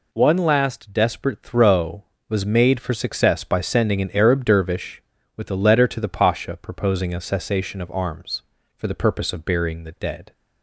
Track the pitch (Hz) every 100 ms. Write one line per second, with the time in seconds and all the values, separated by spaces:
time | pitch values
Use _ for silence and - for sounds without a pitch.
0 | _ 113 131 180 170 143 139 - - 104
1 | 117 - 135 107 - 120 110 92 82 85
2 | _ _ _ 107 98 113 123 127 - 120
3 | - - 107 87 - 92 - 120 113 98
4 | 95 101 107 135 123 101 90 90 - -
5 | _ _ _ - 110 95 104 113 123 -
6 | 101 - 95 90 - 87 - - 98 92
7 | 90 90 - 95 - 98 95 98 87 95
8 | 90 80 - - _ _ _ _ 98 95
9 | 110 - 98 80 85 87 85 80 82 -
10 | 85 - - _ _ _